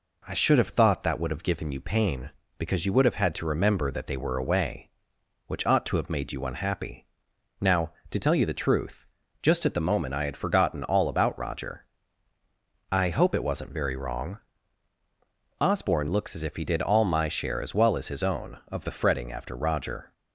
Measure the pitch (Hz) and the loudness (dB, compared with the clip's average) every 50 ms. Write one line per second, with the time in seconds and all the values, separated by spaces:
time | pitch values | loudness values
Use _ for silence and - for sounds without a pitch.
0 | _ _ _ _ - - 95 - - - 151 131 113 - - - 113 107 95 - | _ _ _ _ -12 -6 -2 0 4 4 6 4 4 2 4 4 6 6 4 2
1 | - 90 76 60 82 78 78 76 - 85 85 - 80 73 69 67 - - 104 113 | 0 -2 0 0 -2 -2 -2 -2 0 -2 0 0 -2 -4 -4 -4 -4 -2 0 2
2 | 110 92 71 65 65 - - _ _ _ _ _ - - 98 87 85 98 95 127 | 2 2 0 -4 -6 -10 -14 _ _ _ _ _ -2 -2 0 0 0 2 4 4
3 | 131 123 - - 101 87 80 - 82 80 76 80 95 107 104 92 73 67 65 67 | 4 4 2 2 0 0 0 -2 -2 -2 0 2 2 2 2 2 -2 -2 -2 -4
4 | - - 69 65 65 65 64 64 65 71 87 98 85 64 - - - _ _ _ | -4 -4 -6 -4 -2 -2 -2 -2 0 0 0 0 0 -2 -4 -10 -16 _ _ _
5 | _ _ _ _ _ _ _ _ _ _ 87 - - - 127 123 - - - 85 | _ _ _ _ _ _ _ _ _ _ -6 -4 0 2 0 0 0 0 -2 -2
6 | 76 - 82 71 69 69 - 67 65 65 64 - 98 98 98 - - - - - | 0 -2 -2 -2 -2 -4 -4 -4 -4 -6 -6 -4 -4 -4 -4 -4 -6 -10 -10 -14
7 | _ _ _ _ _ _ _ _ _ _ _ _ 98 95 90 85 82 80 _ _ | _ _ _ _ _ _ _ _ _ _ _ _ 2 2 4 2 2 -2 _ _
8 | _ - - 104 - 147 175 165 110 78 76 - - 139 120 78 - - - - | _ -4 -2 0 2 2 4 4 2 0 0 -2 2 2 2 2 0 -4 -12 -20
9 | - _ _ _ _ _ _ _ - 147 170 - - - - - 80 87 101 101 | -20 _ _ _ _ _ _ _ 2 2 2 4 2 0 0 0 2 2 2 0
10 | 76 65 65 71 73 73 71 - - 90 - 95 92 73 - 71 71 - 98 98 | 0 -2 -2 -2 -2 -4 -4 -4 -4 2 4 4 4 2 0 -6 -4 0 2 2
11 | 87 71 65 87 104 117 - - 60 55 57 - - - 50 - _ _ _ _ | 2 2 2 2 0 0 0 -4 -6 -6 -6 -8 -8 -10 -10 -12 _ _ _ _
12 | _ _ _ _ _ _ _ _ _ _ _ _ _ _ _ _ _ _ 95 95 | _ _ _ _ _ _ _ _ _ _ _ _ _ _ _ _ _ _ 0 0
13 | 92 87 80 - 170 185 - 82 62 71 71 - - - 71 80 71 67 65 65 | 2 2 2 2 2 2 2 0 0 0 -2 -2 -4 -4 -4 -4 -2 -2 -2 -4
14 | 67 64 62 60 65 82 101 - _ _ _ _ _ _ _ _ _ _ _ _ | -4 -4 -4 -4 -4 -6 -8 -12 _ _ _ _ _ _ _ _ _ _ _ _
15 | _ _ _ _ _ _ _ _ _ _ _ _ 139 175 202 - - 107 87 76 | _ _ _ _ _ _ _ _ _ _ _ _ 2 2 2 2 2 2 2 2
16 | 73 76 90 104 - - - 80 76 78 - - 78 73 85 80 - - 104 110 | 2 2 0 0 0 0 -2 -2 -4 -4 -4 -4 -2 0 0 0 2 2 2 2
17 | 110 92 80 80 80 76 - - - 65 58 58 57 - - 101 113 113 90 69 | 4 2 2 0 0 0 -2 -2 -2 -4 -4 -4 -4 -2 2 2 2 2 2 0
18 | - - 71 69 92 95 87 64 104 104 - - _ - 98 95 - 80 - - | -2 -2 -2 0 0 0 -2 -4 -6 -10 -14 -16 _ -10 -10 -6 -6 -6 -6 0
19 | - 101 80 - 60 62 58 57 - - 62 62 69 80 78 73 - 62 58 - | 2 2 2 2 -2 -6 -8 -8 -8 -8 -6 -2 0 0 0 0 -2 -6 -8 -10
20 | - - _ _ _ _ | -12 -18 _ _ _ _